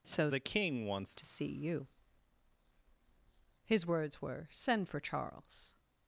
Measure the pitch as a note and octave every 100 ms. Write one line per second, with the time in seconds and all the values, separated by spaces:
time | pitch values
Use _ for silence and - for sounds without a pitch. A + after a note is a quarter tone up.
0 | - - D3+ C#3 - G#3 F#3+ B2+ G#2+ G2
1 | G2 - - - C#3+ C#3 D3+ D#3 C#3 _
2 | _ _ _ _ _ _ _ _ _ _
3 | _ _ - _ - _ - A3 E3+ E3
4 | D3+ - C3 C3 D#3+ - - A3+ F3+ C#3+
5 | - C#3+ B2 - - - - - _ _